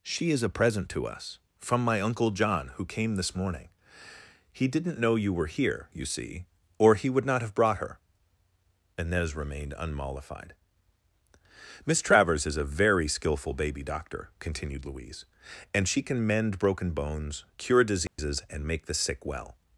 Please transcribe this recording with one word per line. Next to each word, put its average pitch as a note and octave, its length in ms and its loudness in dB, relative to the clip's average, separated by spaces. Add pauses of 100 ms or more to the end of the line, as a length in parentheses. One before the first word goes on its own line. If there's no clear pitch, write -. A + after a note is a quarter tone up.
"She - 280 -2
is C3 120 2
a G#2+ 60 0
present G#2+ 400 2
to B1+ 160 -4
us, - 320 -12 (200)
from A#2+ 280 0
my A2 160 2
Uncle A2+ 300 2
John, F#2+ 380 0
who - 160 -6
came A2 320 -2
this F2+ 180 -4
morning. F#2 340 -4 (800)
He C3 160 0
didn't D#3 320 -2
know A2+ 160 4
you G2+ 160 2
were E2+ 140 0
here, D#2 480 -2
you C2+ 120 -8
see, B1+ 400 -8 (340)
or A2 160 10
he C3 140 -2
would B2+ 160 2
not B2+ 160 0
have G#2+ 120 -6
brought A2 240 4
her." - 220 -8 (1000)
Inez E2+ 380 -2
remained D2 420 -8
unmollified. C#2 800 -8 (1300)
"Miss D#3+ 160 2
Travers E2+ 460 6
is D2+ 100 -2
a D2 80 0
very E2 420 2
skillful D2+ 460 -2
baby C#2+ 300 -4
doctor," - 560 -10
continued C#2 460 -8
Louise, B1+ 400 -14 (480)
"and G2+ 140 2
she C#3 140 2
can B2 240 0
mend G#2+ 320 2
broken F#2 340 2
bones, D2 520 -6 (140)
cure B2 260 6
diseases D#2 640 -2
and D2+ 180 -8
make D#2 200 -4
the D#2 80 -6
sick - 320 -4
well." B1+ 340 -10 (180)